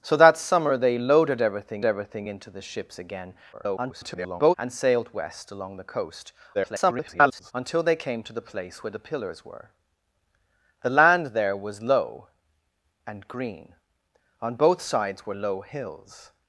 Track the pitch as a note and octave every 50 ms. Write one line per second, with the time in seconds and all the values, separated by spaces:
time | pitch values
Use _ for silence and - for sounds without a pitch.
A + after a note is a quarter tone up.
0 | - - D#3 D3 D#3+ D#3+ D#3 - - - F#3 E3+ D#3 C#3+ C3+ B2 B2 B2 A#2+ A#2+
1 | A#2+ B2+ C#3+ D#3 D#3+ - C3+ A#2+ A#2+ G#2+ G2 G#2 - - A2 G#2 A2 A2+ G#2 G2+
2 | G#2 - - G#2+ G2+ G#2 G2+ G2 - - F#2+ G2 F#2+ - - A2+ F#2+ - - -
3 | F#2 F2 G2 F#2 F2+ F2+ - _ - - - - - G2+ G2 G2 B2 C3 A2+ -
4 | - - - - F2+ F#2 F2+ F2 D3 D#3+ F3+ - B2 B2+ B2 - - C3 B2 A#2+
5 | A2+ - - G2+ D#2 D#2+ - - - - G2+ G2 F#2+ F#2+ G2 F#2 F#2 - - B2
6 | F#2+ D#2+ - - - - _ _ - - _ G2+ F#2+ - G#2+ G2 - F#3 D#3 -
7 | - - - - C#3+ C#3+ - - - - - B2 B2+ - - E3 D#3+ E3 E3 D#3+
8 | - C#3+ A#2+ A2+ G#2 - A2+ A2+ - - - G2+ F2+ F2+ - - - G#2+ G2+ G#2
9 | - - D#3 C#3 G#2+ F2+ E2 - _ - - - - _ _ _ _ _ _ _
10 | _ _ _ _ _ _ _ _ _ _ _ _ _ _ _ _ - B2 C3 C#3+
11 | D#3 E3+ F3 F3 E3 B2+ G#2+ A2 G#2 G2 G2 G2+ G2 G#2 G2+ G#2 A2+ A#2+ C#3 A#2+
12 | D2+ A#1 A1+ B1+ - _ _ _ _ _ _ _ _ _ _ _ _ _ _ _
13 | _ A2+ G#2 G2+ - - - B2 C3 A#2 G2 D#2+ E2 - - _ _ _ _ _
14 | _ _ _ _ _ _ _ _ A2+ A#2 B2 A#2 D3 E3+ F3+ F3 - - D3+ A#2
15 | G#2 G2 F#2+ - - G#2+ G2 G2+ G#2 G2+ F#2+ F#2+ G2 - - D3 B2 F#2+ D2+ -
16 | - G2+ - - - - _ _ _